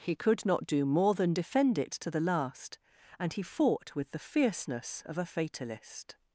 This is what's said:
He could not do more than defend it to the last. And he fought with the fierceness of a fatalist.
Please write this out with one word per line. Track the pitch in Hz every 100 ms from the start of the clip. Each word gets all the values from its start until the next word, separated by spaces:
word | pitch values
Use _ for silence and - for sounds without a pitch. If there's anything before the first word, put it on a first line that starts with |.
He | -
could | 165 220 226 196
not | 175 -
do | 147 139
more | 151 196
than | 208 175
defend | 165 165 262 277 170
it | -
to | - 170
the | 156
last. | 170 170 131 - - - _ _ - -
And | 175
he | -
fought | 180 - 294 156 - 151
with | 139
the | 156
fierceness | - 302 254 170 - 120 - - -
of | 160
a |
fatalist. | 175 - 160 - 120 110 - - - - _